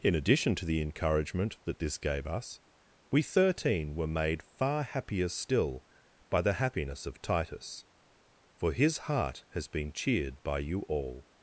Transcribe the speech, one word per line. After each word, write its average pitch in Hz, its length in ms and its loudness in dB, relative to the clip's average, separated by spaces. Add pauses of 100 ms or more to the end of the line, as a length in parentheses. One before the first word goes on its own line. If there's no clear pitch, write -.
In 92 140 4
addition 95 400 4
to 95 100 -6
the 80 160 2
encouragement 78 840 0
that - 120 -4
this - 220 -2
gave 71 260 -2
us, 82 340 -6 (520)
we 147 100 6
thirteen 113 760 2
were 80 100 0
made 80 340 0
far 147 420 -2
happier 104 440 -2
still 82 580 -2 (440)
by 87 120 2
the 98 120 2
happiness 85 520 -2
of - 160 -10
Titus - 640 -4 (720)
for 82 180 2
his 156 340 0
heart 107 460 -2
has 82 160 -4
been 76 240 -4
cheered 71 500 -2
by 71 160 0
you 80 300 -2
all. 67 400 -4 (140)